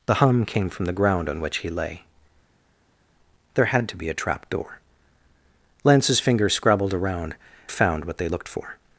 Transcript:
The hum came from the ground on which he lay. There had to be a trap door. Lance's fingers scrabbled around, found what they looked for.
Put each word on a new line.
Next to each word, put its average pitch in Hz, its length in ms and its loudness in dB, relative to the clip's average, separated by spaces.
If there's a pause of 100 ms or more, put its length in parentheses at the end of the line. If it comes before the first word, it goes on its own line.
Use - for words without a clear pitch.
The 107 80 2
hum 123 300 4
came 98 240 -2
from - 160 -6
the 87 80 -2
ground 92 360 0
on 76 120 -6
which 78 160 -4
he 87 120 -6
lay. 82 340 -6 (1500)
There 123 120 4
had 120 220 0
to - 80 -14
be 82 120 -6
a 78 60 -4
trap - 360 -6
door. - 280 -6 (1040)
Lance's 139 360 6
fingers 104 340 2
scrabbled 101 380 2
around, 90 420 -4 (320)
found 80 380 0
what 82 140 -8
they 87 100 -4
looked 85 220 -6
for. - 320 -10 (180)